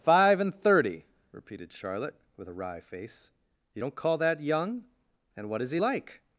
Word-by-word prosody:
"Five 195 +4 +7
and 200 -1 0
thirty!" 195 - +3 0.3
repeated - - -16
Charlotte, - - -7 0.2
with 95 -2 -15
a 90 - -13
wry 90 -2 -9
face; - - -15 0.5
"you 110 - -8
don't 130 +2 -6
call 160 0 +1
that 165 -1 +1
young? 165 +11 -2 0.5
And 105 0 -11
what 110 +2 -4
is 125 +3 -5
he 170 +3 0
like?" 220 +9 -2
160 Hz, 180 wpm, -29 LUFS, -, 0.5 s, Five